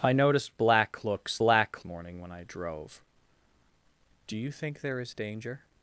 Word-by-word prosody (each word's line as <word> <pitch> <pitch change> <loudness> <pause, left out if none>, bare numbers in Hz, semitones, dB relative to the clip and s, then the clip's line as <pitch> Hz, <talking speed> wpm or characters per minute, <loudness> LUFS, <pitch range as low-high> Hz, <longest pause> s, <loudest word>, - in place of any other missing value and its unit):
"I 130 -1 +5
noticed 140 +1 +3
black 115 -1 +4
looks 105 -4 -3
black 110 -2 +4
morning 85 0 -13
when 90 0 -15
I 85 0 -14
drove. 80 -3 -10 1.3
Do 110 - -7
you 130 +6 -6
think 150 0 -8
there 130 -3 -4
is 125 -1 -9
danger?" 110 +5 -9
110 Hz, 155 wpm, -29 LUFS, 90-130 Hz, 1.3 s, I